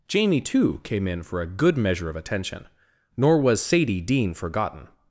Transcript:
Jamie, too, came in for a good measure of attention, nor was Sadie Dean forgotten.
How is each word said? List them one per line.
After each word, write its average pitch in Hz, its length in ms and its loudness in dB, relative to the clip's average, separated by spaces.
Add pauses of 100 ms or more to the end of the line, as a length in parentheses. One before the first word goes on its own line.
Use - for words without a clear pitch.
Jamie, 208 340 2
too, - 420 0
came 98 240 -2
in 87 160 -4
for 87 180 -6
a 85 60 -6
good 139 300 0
measure 90 320 0
of 78 60 -8
attention, - 500 -6 (500)
nor 151 240 4
was 123 220 4
Sadie 131 400 0
Dean 110 320 0
forgotten. 82 540 -6 (220)